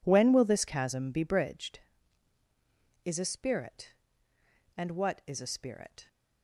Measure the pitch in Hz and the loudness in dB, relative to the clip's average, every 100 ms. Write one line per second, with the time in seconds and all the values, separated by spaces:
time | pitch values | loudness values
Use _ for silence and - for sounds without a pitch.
0 | - 196 240 262 220 208 - 143 131 131 | 6 6 8 6 6 2 0 -4 -4 -4
1 | 131 131 160 190 139 - - - _ _ | -4 -4 0 0 -2 -8 -16 -16 _ _
2 | _ _ _ _ _ _ _ _ _ _ | _ _ _ _ _ _ _ _ _ _
3 | 175 165 180 - 262 220 123 - - _ | -8 -6 -6 -6 -4 -4 -6 -16 -20 _
4 | _ _ _ _ _ _ _ - 175 170 | _ _ _ _ _ _ _ -8 -8 -2
5 | 196 - - 127 127 - 131 - - - | -4 -4 -12 -10 -10 -10 -12 -14 -18 -20
6 | - _ _ _ | -20 _ _ _